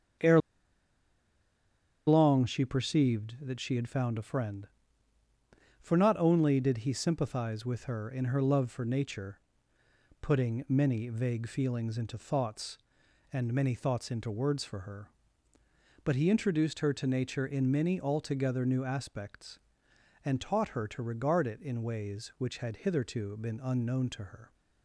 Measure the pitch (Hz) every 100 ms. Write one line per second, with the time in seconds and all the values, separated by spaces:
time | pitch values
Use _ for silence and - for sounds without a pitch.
0 | _ _ 165 165 - _ _ _ _ _
1 | _ _ _ _ _ _ _ _ _ _
2 | - 156 151 135 123 - 127 135 - 160
3 | 135 113 110 120 139 123 - 123 117 139
4 | 123 113 - 139 107 101 101 _ _ _
5 | _ _ _ _ _ _ _ _ - 170
6 | 208 190 165 170 151 135 135 117 127 120
7 | - 165 139 131 113 110 123 120 - 113
8 | 107 131 127 139 135 139 123 - 117 135
9 | 135 - 95 - _ _ _ _ _ _
10 | _ _ - 139 123 117 - 135 143 113
11 | 120 113 127 117 117 - 131 120 113 110
12 | 110 113 - 143 117 107 - - _ _
13 | _ _ _ 135 120 127 135 117 139 120
14 | - 117 113 104 139 143 - 98 98 101
15 | 101 _ _ _ _ _ _ _ _ -
16 | - 131 165 220 208 156 156 - 151 135
17 | 135 131 127 - 135 139 131 143 170 185
18 | 139 151 - 139 135 127 127 127 131 135
19 | - - 101 - - - _ _ _ _
20 | _ _ 147 131 - 214 214 120 107 -
21 | 117 117 139 175 127 110 143 120 113 113
22 | 101 101 - _ 123 - 120 107 202 165
23 | 117 120 101 107 117 110 131 127 117 131
24 | 123 - 98 117 113 _ _ _